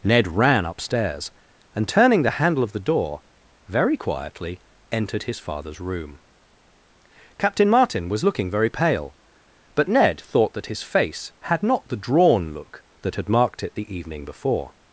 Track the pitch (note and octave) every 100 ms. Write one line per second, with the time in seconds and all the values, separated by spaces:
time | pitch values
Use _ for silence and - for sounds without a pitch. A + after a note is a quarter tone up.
0 | G2 A#2+ F2 E2+ B2+ A#2+ E2+ - - A#2+
1 | G2 D2 - _ _ _ _ A2 A2 -
2 | B3+ G#3+ B2 - D#3+ D3 A2+ G#2 G2 D#3+
3 | D#2+ D2 _ _ _ _ - G2+ G#3 D#4+
4 | - C#2+ D2 - E2+ F2+ _ _ _ A2+
5 | G#2 A2 - - - D2+ D2+ D2+ F2+ F2+
6 | D2+ C#2+ _ _ _ _ _ _ _ _
7 | _ _ - - G3+ - G3+ A#3 B3+ G2
8 | F2 G#2+ F#3+ - F#2 G#2 A2+ - E3 G2+
9 | C#2+ _ _ _ _ _ _ - D3+ B3
10 | B2+ D#2+ - A#2+ A2 G#2+ - G#2+ - F#3+
11 | F#2 - - _ - E3+ G#3+ C4 - A#2
12 | G#2+ C#3+ F3+ A2 E2 D2+ D2 - _ _
13 | F#2+ - F2 A#2 B2 - G2+ - G#2+ F#2
14 | D#2+ D#2 C#2+ - C3+ G2 C2+ _ _